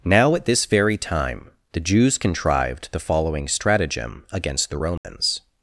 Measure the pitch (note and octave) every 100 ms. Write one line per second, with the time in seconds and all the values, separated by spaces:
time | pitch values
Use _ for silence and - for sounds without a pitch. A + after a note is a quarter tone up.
0 | - G2+ C3+ E3+ - A#2+ - G#2 G#2 G#2
1 | - D#2+ C2 A#1 - _ _ E2+ D#2+ G2+
2 | B2+ - G2+ E2+ E2 C#2 B1+ B1+ - D#2+
3 | - D#2+ D#2+ D#2 C#2+ - G#2+ G#2 D#2+ -
4 | A#1 G#1 _ F#2 E2+ C2+ - D2 D#2+ F2
5 | - - - - _ _